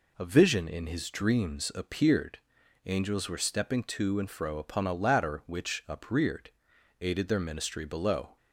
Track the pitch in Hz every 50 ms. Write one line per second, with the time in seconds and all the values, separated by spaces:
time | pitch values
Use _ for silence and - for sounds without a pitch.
0 | _ _ _ - 92 87 92 139 190 185 139 95 82 82 87 85 82 80 82 82
1 | - - - - 101 107 120 120 101 82 71 73 - - - 95 - _ - -
2 | 147 160 139 82 73 - - - _ _ _ _ _ _ _ _ _ - 95 95
3 | 95 98 104 98 - - 87 78 - - - 104 101 - 135 123 110 - - -
4 | 104 98 101 101 98 98 - - 82 78 76 76 76 - - 104 98 92 90 87
5 | 98 120 139 123 87 78 73 78 _ - 85 87 - - - - _ - 78 -
6 | - - 113 143 160 104 - - _ - _ _ _ _ _ _ _ _ _ _
7 | 87 90 90 90 98 92 110 98 87 80 76 78 - - - 85 80 73 78 82
8 | 87 104 95 65 64 - - _ _ _